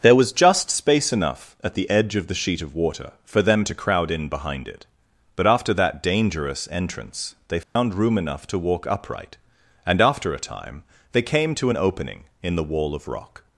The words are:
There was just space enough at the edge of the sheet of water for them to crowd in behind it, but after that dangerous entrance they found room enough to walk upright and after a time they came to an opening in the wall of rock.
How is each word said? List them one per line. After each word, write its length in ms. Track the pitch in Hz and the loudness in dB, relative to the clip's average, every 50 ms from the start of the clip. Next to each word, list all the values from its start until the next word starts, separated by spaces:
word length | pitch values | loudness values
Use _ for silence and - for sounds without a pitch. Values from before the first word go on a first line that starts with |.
There 140 | - 120 123 | 10 8 8
was 160 | 131 127 - | 8 6 2
just 400 | - - 170 180 190 - - - | 2 6 6 6 6 4 -2 -4
space 420 | - - - 147 147 147 - - 127 | -6 -2 2 2 2 2 2 0 0
enough 420 | 107 85 71 62 - - - _ _ - | 0 0 0 -2 -6 -14 -20 _ _ -8
at 120 | 107 - | -4 -4
the 120 | 95 95 | -4 -2
edge 280 | - 101 104 110 101 98 | 2 2 2 2 2 -2
of 120 | 104 85 | -4 -4
the 60 | 87 95 | -4 -6
sheet 300 | - - 98 90 80 82 | -4 -2 -2 -2 -4 -6
of 120 | 73 73 | -8 -2
water 360 | 82 82 80 71 - 65 - - _ _ | -2 -2 -2 -2 -4 -14 -16 -18 _ _
for 200 | - - 107 95 | 0 0 2 4
them 200 | 107 107 107 101 | 4 4 4 2
to 100 | - - | -2 -4
crowd 340 | - - 104 98 90 85 80 | -4 -2 0 0 0 0 -2
in 200 | 85 80 76 69 | -4 -4 -4 -6
behind 380 | 71 71 71 76 69 67 62 | -6 -6 -6 -8 -8 -8 -10
it, 200 | - - - - _ _ _ _ _ _ _ _ _ _ | -12 -14 -16 -20 _ _ _ _ _ _ _ _ _ _
but 100 | - 92 | 2 4
after 300 | 104 117 120 - - 101 | 4 4 4 2 -2 0
that 260 | 90 95 82 - 76 | 2 0 0 0 -2
dangerous 680 | - 87 92 107 110 101 80 78 71 69 69 - - - | -2 0 0 2 0 0 -2 -4 -6 -6 -6 -8 -10 -8
entrance 640 | 85 87 90 85 - - 55 - - - - - - _ _ - | -6 -6 -6 -6 -6 -10 -14 -14 -12 -12 -12 -12 -12 _ _ -6
they 100 | 85 85 | -6 -6
found 340 | - _ _ 120 123 117 92 | -6 _ _ -2 -2 -2 0
room 240 | 95 107 113 113 | 0 0 2 2
enough 300 | 101 85 73 71 71 - | 0 0 -4 -6 -8 -8
to 120 | - - 92 | -6 -6 -2
walk 280 | 85 87 90 85 - | 0 0 -2 -2 -2
upright 500 | - 101 - - - - - - _ - _ _ _ _ _ _ _ _ _ _ | -4 -4 -4 -6 -10 -12 -12 -12 _ -20 _ _ _ _ _ _ _ _ _ _
and 160 | - 95 92 | 0 2 4
after 320 | 107 131 143 - - 92 73 | 4 4 2 0 -4 -4 -4
a 60 | - | -4
time 420 | - - 55 50 50 - 67 71 - _ _ _ _ _ | -8 -12 -12 -12 -12 -14 -16 -16 -20 _ _ _ _ _
they 100 | - 123 | -2 -2
came 320 | 120 - 151 151 156 160 156 | 0 2 0 0 0 0 -2
to 160 | - 135 | -2 -2
an 80 | 123 117 | -2 0
opening 480 | 71 90 98 92 - 76 60 50 50 - - _ _ - | 2 0 0 0 -2 -10 -10 -10 -16 -20 -20 _ _ -6
in 120 | 90 87 | -4 -2
the 140 | 85 78 76 | -2 -2 -2
wall 260 | 76 78 76 73 73 | -2 -2 -2 -4 -6
of 140 | 73 - - | -8 -8 -10
rock. 340 | 60 50 - - _ - _ _ _ | -10 -10 -10 -16 _ -20 _ _ _